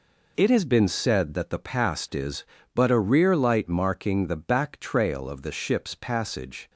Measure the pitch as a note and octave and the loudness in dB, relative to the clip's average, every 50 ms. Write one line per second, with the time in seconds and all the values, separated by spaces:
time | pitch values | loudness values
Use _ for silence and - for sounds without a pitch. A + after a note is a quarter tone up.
0 | _ _ _ _ _ _ _ - F#3 A3 B3+ A3+ F3+ B2+ B2 A#2 G#2 F2+ - - | _ _ _ _ _ _ _ 0 2 4 4 2 4 4 4 4 4 4 2 -2
1 | - - A2+ G2 F2 D2 D2 F2 E2 _ - - _ - - B2+ A#2 G2 D#2 - | 0 2 2 2 0 0 -2 -6 -4 _ -6 -8 _ -6 -2 0 0 0 -2 -4
2 | - - - C#2+ C2+ C#2+ D2 - - _ - - _ _ _ - B2+ A#2+ B2 A#2 | -8 -6 -6 -4 -4 -4 -6 -8 -14 _ -20 -20 _ _ _ 0 2 4 4 2
3 | G2 G2 B2+ D3+ F3+ F#3+ F#3 D#3 B2+ A#2+ A#2 A2 G2 - F2 F2 F#2 F#2+ F#2 _ | 4 4 4 4 4 4 2 2 2 2 2 0 0 0 0 0 0 0 -2 _
4 | - G#2 F#2+ G2 F#2+ D#2 E2+ D#2 D#2+ - - B2+ D3 - - _ - - - B2+ | -2 0 0 0 0 0 -2 -6 -2 -2 0 0 0 -4 -8 _ -12 -2 0 0
5 | A2 F2+ D2 C2+ C2+ C2+ C#2+ C2+ C#2+ D#2 D2 - - - B2+ G2+ - - - _ | 0 0 -2 -4 -6 -8 -10 -8 -8 -8 -8 -8 -4 -2 -2 -2 -2 -8 -14 _
6 | - - A#2+ A#2 A2 - - - C2 C2 - - - _ _ | -8 -4 -4 -4 -4 -6 -8 -10 -10 -12 -14 -18 -18 _ _